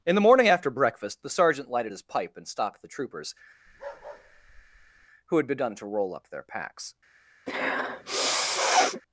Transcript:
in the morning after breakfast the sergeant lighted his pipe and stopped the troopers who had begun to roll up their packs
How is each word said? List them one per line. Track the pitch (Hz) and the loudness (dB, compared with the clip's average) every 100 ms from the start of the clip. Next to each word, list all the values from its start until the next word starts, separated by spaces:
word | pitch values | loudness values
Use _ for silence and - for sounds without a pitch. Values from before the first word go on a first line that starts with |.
in | - | 2
the | 196 | 4
morning | 208 262 226 | 8 8 8
after | 180 143 | 4 2
breakfast | 127 123 - 104 - | 2 0 2 -10 -10
the | 139 | -6
sergeant | - 170 143 120 | 4 4 4 -4
lighted | 120 110 | -4 -4
his | 95 | -10
pipe | _ 135 87 - | _ -6 -6 -10
and | 87 | -12
stopped | - 107 - | -6 -6 -6
the | - | -16
troopers | - 127 80 76 - - _ _ _ 554 - - - - - - - - - - _ _ _ _ | -10 -10 -10 -14 -16 -20 _ _ _ -16 -14 -18 -18 -20 -20 -20 -20 -20 -20 -20 _ _ _ _
who | 165 | 0
had | |
begun | 127 139 120 101 | 0 -2 -4 -4
to | 104 | -6
roll | 104 98 73 | -2 -2 -6
up | _ | _
their | 71 | -14
packs | - 107 76 - - _ _ _ _ _ - - - - - - - - - - - - 523 - 762 - _ | -12 -12 -12 -14 -18 _ _ _ _ _ -12 -6 -6 -6 -8 -12 -8 -2 -2 0 -2 0 2 4 2 -2 _